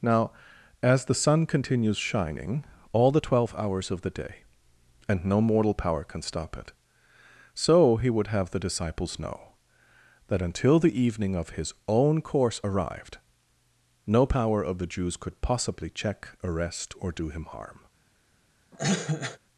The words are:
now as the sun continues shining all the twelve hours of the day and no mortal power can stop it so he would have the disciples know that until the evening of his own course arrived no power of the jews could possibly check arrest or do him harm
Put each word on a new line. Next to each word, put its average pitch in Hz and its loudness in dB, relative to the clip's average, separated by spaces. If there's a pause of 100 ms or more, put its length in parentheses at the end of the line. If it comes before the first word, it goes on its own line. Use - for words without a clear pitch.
now 113 2 (500)
as 127 4
the - 0
sun 156 4
continues 120 0
shining 98 -4 (280)
all 123 6
the 151 4
twelve 120 0
hours 95 -4
of 90 -4
the 92 -2
day - -12 (680)
and 92 0
no 98 2
mortal 110 4
power 80 -2
can - -12
stop - -8
it - -14 (800)
so 160 6
he 123 0
would 107 0
have 98 -2
the 98 -4
disciples 87 -4
know - -10 (760)
that 92 0
until 123 4
the 165 2
evening 107 0
of 85 -4
his - -8 (160)
own 147 2
course 127 -2
arrived 95 -4 (880)
no 117 4
power 110 0
of 90 -4
the 90 -2
jews 87 -4
could - -12
possibly - -4
check - -8
arrest 85 -6
or 92 -6
do 80 -6
him 78 -10
harm - -16 (1700)